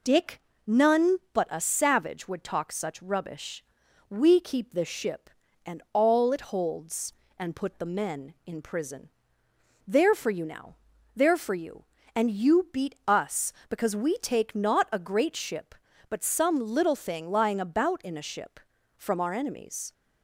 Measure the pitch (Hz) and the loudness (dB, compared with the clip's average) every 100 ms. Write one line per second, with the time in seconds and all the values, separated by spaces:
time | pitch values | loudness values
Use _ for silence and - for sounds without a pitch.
0 | - 285 - - _ _ - 233 302 311 | 4 2 2 -20 _ _ 0 4 6 6
1 | 339 370 _ 226 175 160 - - 285 262 | 4 2 _ -2 -2 -4 -4 0 2 2
2 | 156 - - 180 - 170 156 - 160 - | 0 -12 -10 -10 -4 -4 -4 -8 -8 -10
3 | 185 196 - - - - _ _ _ _ | -6 -4 -4 -14 -14 -14 _ _ _ _
4 | _ 202 311 349 - 262 214 175 165 - | _ 2 6 6 4 -6 -4 -4 -4 -4
5 | 185 - _ _ _ _ - 165 - 208 | -6 -8 _ _ _ _ -14 -14 -4 2
6 | 220 233 240 277 - 196 170 160 160 - | 4 4 2 -2 -4 -2 -2 -4 -10 -10
7 | - _ _ - 175 165 196 _ 170 185 | -10 _ _ -10 -10 -6 -8 _ -6 -4
8 | 208 143 135 - - 160 - 175 143 139 | -4 -6 -12 -18 -14 -12 -6 -8 -6 -14
9 | - _ _ _ _ _ _ _ - 254 | -18 _ _ _ _ _ _ _ 0 4
10 | 381 440 240 185 160 - - - _ _ | 6 4 0 -4 -6 -10 -18 -20 _ _
11 | _ 220 294 339 - 180 160 - _ _ | _ 2 4 4 0 -6 -6 -16 _ _
12 | _ 226 233 202 254 339 349 262 269 _ | _ 0 0 4 6 6 4 -4 -6 _
13 | - 202 147 - - - - - 226 208 | 2 2 2 -6 -6 -10 -12 -2 -2 0
14 | 262 427 - 226 220 214 208 294 392 202 | -2 -2 0 0 0 0 2 2 0 -4
15 | 170 202 311 - - 160 - - _ _ | -2 -2 -2 -4 -8 -10 -12 -20 _ _
16 | _ 208 - - 330 302 220 240 339 277 | _ -6 -4 0 2 2 0 0 2 0
17 | - 165 165 208 214 196 180 214 294 370 | -4 -8 -2 0 0 0 -2 0 0 -2
18 | 190 151 - - - - _ _ _ _ | -8 -10 -10 -12 -14 -20 _ _ _ _
19 | - 180 175 202 277 - - - - _ | -4 -2 -2 -2 -4 -8 -12 -12 -12 _
20 | _ _ | _ _